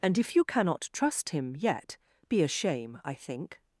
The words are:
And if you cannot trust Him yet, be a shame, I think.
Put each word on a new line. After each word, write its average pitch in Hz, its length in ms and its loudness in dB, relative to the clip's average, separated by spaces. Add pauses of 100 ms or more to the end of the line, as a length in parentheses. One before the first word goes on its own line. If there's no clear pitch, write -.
And 190 140 4
if - 180 0
you 339 80 8
cannot 185 480 0
trust - 380 0
Him 131 260 -4
yet, 170 420 -2 (300)
be 214 140 4
a 151 60 6
shame, 120 580 -2
I 139 80 -6
think. 127 480 -10 (180)